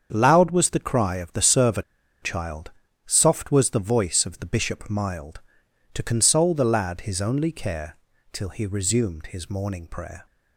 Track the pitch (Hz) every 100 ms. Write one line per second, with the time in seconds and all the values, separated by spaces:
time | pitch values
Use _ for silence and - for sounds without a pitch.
0 | _ 110 127 170 175 175 - 156 - 127
1 | 98 90 85 107 - 131 123 101 - _
2 | _ _ - 90 85 78 - - _ _
3 | - - 156 160 - 143 117 113 92 120
4 | 90 - - - 87 113 - - - 104
5 | 101 87 73 - _ _ _ _ _ -
6 | - 117 - 160 175 151 117 113 90 90
7 | - 92 101 139 165 - 104 80 76 -
8 | _ _ _ - 98 - 104 101 90 120
9 | 107 80 - 92 - 98 101 92 85 -
10 | 82 85 - _ _